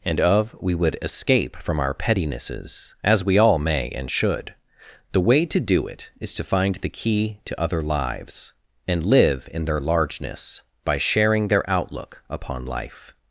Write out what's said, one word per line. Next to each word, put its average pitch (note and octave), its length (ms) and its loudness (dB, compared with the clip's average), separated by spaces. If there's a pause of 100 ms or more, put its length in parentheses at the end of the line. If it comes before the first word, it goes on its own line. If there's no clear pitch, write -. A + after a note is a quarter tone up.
And E2 160 0
of G2+ 400 2
we F2+ 160 0
would E2 260 2
escape - 560 2
from D#2 220 -2
our C2+ 140 0
pettinesses, C#2 1080 -4
as G2 220 2
we F#2+ 120 4
all G2+ 220 6
may D2 300 -2
and C2 200 -8
should, - 460 -2 (560)
the F#2+ 100 4
way C3 240 4
to F3 140 0
do F#2 280 2
it - 220 -14 (100)
is - 140 -2
to - 100 0
find F#2+ 320 0
the - 140 -6
key G#2+ 560 -2
to - 160 -6
other E2 200 -2
lives, C#2 720 -4 (340)
and E2+ 180 0
live F2+ 460 4
in D#2+ 140 -4
their D2+ 160 -2
largeness, D2 800 -2 (220)
by D2+ 140 0
sharing G#2+ 520 2
their G2+ 200 0
outlook - 600 -6
upon B1+ 360 -8
life. A#1+ 480 -10 (160)